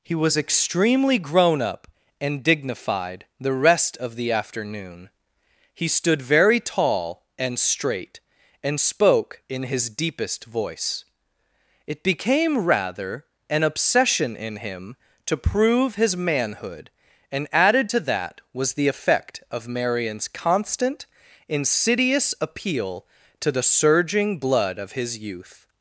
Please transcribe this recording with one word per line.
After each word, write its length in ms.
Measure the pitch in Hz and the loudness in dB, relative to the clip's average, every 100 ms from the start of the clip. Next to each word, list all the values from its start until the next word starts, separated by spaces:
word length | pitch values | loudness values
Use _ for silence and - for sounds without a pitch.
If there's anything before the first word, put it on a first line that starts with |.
He 120 | - | -4
was 220 | 165 156 156 | 0 2 2
extremely 800 | 143 - - 175 220 262 269 247 | 0 0 0 2 4 4 2 2
grown 440 | 147 175 175 151 | 2 4 4 2
up 260 | 110 - - _ _ _ | -2 -6 -16 _ _ _
and 240 | 143 147 | -4 -2
dignified 800 | 123 156 135 117 - 98 90 92 - _ | 2 2 0 -8 -4 -4 -4 -10 -18 _
the 140 | 135 | -4
rest 440 | 131 151 170 - - | 4 4 4 0 -4
of 180 | 123 | -8
the 160 | 117 117 | -4 -2
afternoon; 800 | 110 - 113 104 107 92 87 90 _ _ _ _ _ _ | -2 -2 -10 -10 -10 -12 -16 -20 _ _ _ _ _ _
he 120 | - 165 | -6 -2
stood 360 | - 170 151 | 0 2 0
very 360 | 127 151 202 233 | 4 4 6 4
tall 640 | - - 143 101 85 90 _ - | 0 0 2 0 -4 -10 _ -6
and 220 | 127 123 | -4 -2
straight, 600 | - - 139 101 - - _ _ _ _ | -2 -2 -2 -4 -8 -18 _ _ _ _
and 180 | 139 147 | -6 -2
spoke 600 | - - 202 123 107 - _ | -4 4 6 6 0 -14 _
in 140 | 131 | -8
his 260 | 127 135 117 | -4 -4 -4
deepest 560 | 104 160 - 104 - | -4 -6 -4 -6 -6
voice. 580 | 113 113 98 82 - - - _ _ _ _ _ _ _ | -6 -4 -4 -4 -6 -6 -12 _ _ _ _ _ _ _
It 160 | - 151 | -10 -2
became 640 | 190 175 208 285 330 277 | -2 0 2 2 2 2
rather 600 | 170 117 92 92 95 120 _ _ _ | 2 2 0 -4 -6 -8 _ _ _
an 160 | 151 | 0
obsession 720 | 156 - - 247 254 - 131 110 | 0 0 2 2 2 0 -2 -4
in 200 | 110 104 | -8 -8
him 380 | 107 92 95 127 _ _ | -8 -10 -12 -16 _ _
to 120 | - 160 | -6 -2
prove 580 | - 202 220 240 262 | 0 2 4 4 0
his 200 | 208 220 | 0 0
manhood, 760 | 180 180 147 110 104 101 80 - _ _ _ _ | 0 0 0 -2 -6 -10 -10 -16 _ _ _ _
and 200 | 139 147 | -8 -2
added 400 | 156 185 247 226 | 4 4 4 0
to 100 | 240 | -2
that 420 | 135 104 87 - _ | -2 -4 -4 -12 _
was 220 | 123 131 | -6 -4
the 120 | - 143 | 0 0
effect 560 | - - 120 - - _ | 0 2 2 0 -20 _
of 160 | 120 113 | -10 -6
Marion's 640 | 123 123 120 113 107 - | -4 -2 -2 -2 -6 -10
constant, 800 | - 165 190 214 - 254 294 - _ _ - - | -4 0 0 0 -2 -2 -2 -16 _ _ -20 -6
insidious 840 | 151 139 - - 233 254 277 - - | -4 -2 0 0 2 2 0 -2 -4
appeal 680 | 156 - 202 139 95 90 _ _ _ _ | -6 -4 -4 -2 -4 -6 _ _ _ _
to 100 | 156 | -2
the 120 | 127 | 0
surging 720 | - - 151 160 165 208 208 175 | 0 4 6 4 4 0 0 -2
blood 400 | 131 127 98 95 | 2 2 2 -4
of 160 | 98 | -8
his 240 | 135 120 117 | -6 -6 -6
youth. 500 | 107 90 - - _ _ | -8 -10 -14 -20 _ _